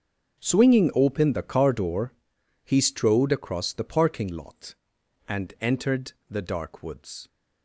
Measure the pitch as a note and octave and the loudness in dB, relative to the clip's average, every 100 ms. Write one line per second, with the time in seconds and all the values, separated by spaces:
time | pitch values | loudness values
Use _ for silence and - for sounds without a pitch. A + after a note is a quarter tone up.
0 | _ _ _ _ - F3+ B3+ A#3+ E3 B2+ | _ _ _ _ -2 4 6 6 4 4
1 | C#3 D3 D3+ G#2+ - C3 C#3 B2 F2+ F2 | 2 2 0 0 -2 2 2 2 -2 -2
2 | A#2+ _ _ _ _ _ _ C3+ - - | -6 _ _ _ _ _ _ 0 0 0
3 | A2+ A2 C#3 C#3 - F2+ - - - D#3 | 2 2 2 -2 -4 -8 -8 -8 -4 0
4 | D#3+ - G2 E2 - _ - - _ _ | -2 -2 -8 -8 -12 _ -20 -20 _ _
5 | _ _ - G2+ F2+ - A#2 C3 C3+ C3 | _ _ -8 -6 -6 -6 -4 -2 -2 -4
6 | B2+ _ _ G#2 F2+ F2+ D#2+ - E2 C#2+ | -6 _ _ -8 -4 -6 -6 -12 -12 -12
7 | - - - _ _ _ | -16 -20 -20 _ _ _